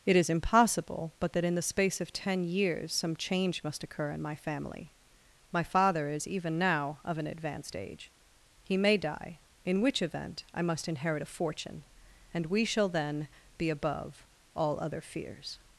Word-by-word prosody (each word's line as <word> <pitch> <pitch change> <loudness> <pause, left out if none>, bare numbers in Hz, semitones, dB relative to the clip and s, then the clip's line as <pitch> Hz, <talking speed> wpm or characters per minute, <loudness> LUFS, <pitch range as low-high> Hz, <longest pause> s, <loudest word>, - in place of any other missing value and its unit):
It 190 - +7
is 175 -2 +7
impossible 170 -2 +4
but 175 - -1
that 175 -1 +2
in 175 0 +2
the 175 - +1
space 190 +2 +2
of 175 - -5
ten 190 -2 -1
years 175 -2 0
some 165 -2 +1
change 185 +1 0
must 150 -1 -5
occur 150 -1 -4
in - - -6
my 150 0 -5
family: 150 0 -7 0.6
my 170 -1 +2
father 185 -5 +4
is 150 0 -3
even 170 -4 -3
now 150 -6 +2
of 170 -2 -3
an 155 - -3
advanced 160 -3 -7
age; - - -10 0.5
he 190 - 0
may 205 +2 +7
die; 155 -1 -6 0.3
in 185 +3 +2
which 270 -5 +4
event 170 -4 -4
I 170 - -2
must 165 -2 -1
inherit 160 -2 -1
a - - -6
fortune, - - -5 0.5
and 170 -1 -1
we 205 +7 +3
shall 215 -2 +3
then 150 -3 -2 0.3
be 165 -2 0
above 150 -2 -3 0.3
all - - +1
other - - -5
fears.' - - -9
170 Hz, 180 wpm, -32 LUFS, 155-185 Hz, 0.6 s, It